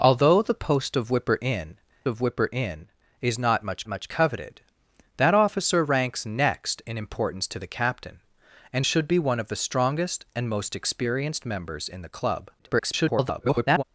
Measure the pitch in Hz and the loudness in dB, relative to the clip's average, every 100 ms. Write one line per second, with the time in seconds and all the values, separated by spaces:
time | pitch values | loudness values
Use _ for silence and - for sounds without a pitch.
0 | 131 123 143 185 226 - - 139 - 139 | 6 6 6 4 2 -4 0 0 0 -4
1 | 113 - - 117 127 107 80 - _ _ | 0 0 2 0 0 -4 -6 -14 _ _
2 | 135 110 123 - 110 123 113 80 82 _ | -6 -2 -2 0 -2 0 -6 -8 -14 _
3 | _ _ 123 113 120 113 104 92 - 98 | _ _ -4 0 0 0 -2 -8 -6 -8
4 | - - 160 95 64 - _ _ _ _ | -6 0 0 0 -10 -16 _ _ _ _
5 | _ - 143 208 208 196 - 175 147 135 | _ 2 4 6 4 0 0 0 2 2
6 | 127 - 113 110 139 82 - - - 113 | 0 -4 -6 0 0 0 -6 -8 -8 -8
7 | - - 104 90 - 98 92 - 120 127 | -8 -4 -4 -4 -8 -8 -10 -2 -2 -2
8 | - 78 _ _ _ - - 127 135 165 | -14 -18 _ _ _ -20 -6 -2 2 0
9 | 147 175 143 117 107 - - 131 127 151 | 2 2 2 0 -2 -6 -2 2 2 0
10 | 175 - - - 120 104 101 - - - | -4 -6 -6 -4 -2 -2 -4 -6 -6 -2
11 | 120 127 147 160 120 98 82 78 - 92 | -2 0 -2 -6 -6 -6 -6 -8 -8 -10
12 | 85 - 120 95 - _ - 120 - - | -12 -4 -2 -2 -6 _ 0 0 0 0
13 | 160 110 - 80 - 143 127 151 - | 2 2 0 -2 0 0 4 2 2